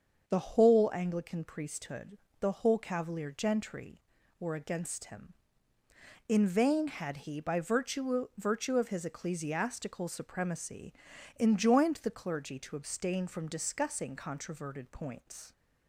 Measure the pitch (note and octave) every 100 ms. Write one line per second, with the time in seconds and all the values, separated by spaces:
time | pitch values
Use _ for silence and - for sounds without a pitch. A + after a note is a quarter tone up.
0 | _ _ _ F#3 - - A3+ A3+ G#3+ F3
1 | F3+ E3+ E3 E3+ D#3 - D3+ - - C3+
2 | - G3+ _ _ G3 F#3+ A3+ A3 - F3
3 | D#3+ E3 D3 C#3 G#3+ G#3+ - C#3 - -
4 | _ _ _ _ F3 D#3 D3+ E3+ F3 -
5 | - G#2+ - - _ _ _ _ _ _
6 | - - - G#3+ G3+ F3+ B3+ D#4 D#4 -
7 | D3 C#3+ - D3 D#3 E3+ E3 A#3 C4 C4+
8 | C4 B3+ B3+ - G3+ A3+ - B3+ A#3 F#3
9 | D#3+ - F3 F3 D#3 D#3 G#3+ - G3+ -
10 | E3+ - - - F3+ E3 - - - -
11 | - - - - A3+ G3+ A3 B3+ E4 D4
12 | G#3+ - F#3 D#3 C#3+ C3 - D3 - -
13 | F3+ F#3 F3+ F#3 D#3+ D#3+ - - D4 -
14 | C#3 C3+ D#3 C#3 - D#3 C#3+ C#3 B2+ -
15 | C#3+ A2+ _ - - _ _ _